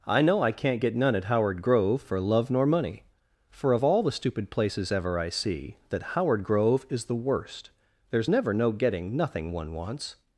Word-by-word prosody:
I 140 - +4
know 185 +6 +5
I 115 - +3
can't 120 +1 -1
get 115 -2 +1
none 130 +2 +3
at 95 -2 -2
Howard 105 -5 +1
Grove 125 +4 +3
for 95 - -4
love 110 +6 +1
nor 130 +1 +3
money: 165 +3 0 0.5
for 135 - 0
of 120 +2 +2
all 195 +11 +5
the - - 0
stupid 110 -6 -4
places 105 -2 -2
ever 90 -3 -1
I 85 0 -3
see, - - -4
that - - -3
Howard 100 - 0
Grove 110 +6 +2
is 120 -4 -4
the 120 0 -3
worst; 125 +3 -4 0.4
there's 115 -1 0
never - - +2
no 115 +2 +2
getting 105 -1 -1
nothing 105 - -2
one 80 -2 -7
wants." 85 +1 -8
115 Hz, 200 wpm, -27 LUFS, 95-130 Hz, 0.5 s, know